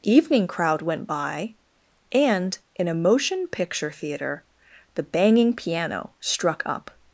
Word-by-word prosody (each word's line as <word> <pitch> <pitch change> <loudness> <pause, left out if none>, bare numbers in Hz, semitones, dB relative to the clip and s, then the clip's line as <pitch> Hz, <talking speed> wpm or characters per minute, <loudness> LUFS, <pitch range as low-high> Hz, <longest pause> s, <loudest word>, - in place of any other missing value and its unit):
Evening 260 - +5
crowd 160 -3 0
went 160 -1 -4
by, 155 +9 -5 0.6
and 210 -9 +3 0.2
in 180 -2 -1
a 165 - -1
motion 270 - +2
picture 170 - -3
theater 145 0 -6 0.5
the - - -3
banging 225 +7 +5
piano 170 -7 -4
struck - - 0
up. - - -5
185 Hz, 125 wpm, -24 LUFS, 165-235 Hz, 0.6 s, Evening